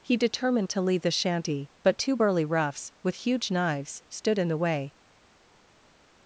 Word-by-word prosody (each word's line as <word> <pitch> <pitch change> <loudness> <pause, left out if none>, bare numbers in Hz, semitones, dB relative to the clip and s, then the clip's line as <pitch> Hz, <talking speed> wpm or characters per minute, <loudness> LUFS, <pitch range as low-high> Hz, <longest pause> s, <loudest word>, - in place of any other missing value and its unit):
He 250 - +2
determined 235 -2 +1
to 195 - -1
leave 185 -1 +1
the 175 - +2
shanty, 160 -4 -1
but 190 -1 +5
two 270 -1 +1
burly 200 -9 +3
roughs, 150 -3 -2
with 185 -1 -1
huge 245 -3 -1
knives, 160 -6 -1
stood 215 -2 -1
in 180 - +2
the 160 -2 0
way. 150 -4 -1
180 Hz, 165 wpm, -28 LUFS, 160-215 Hz, -, but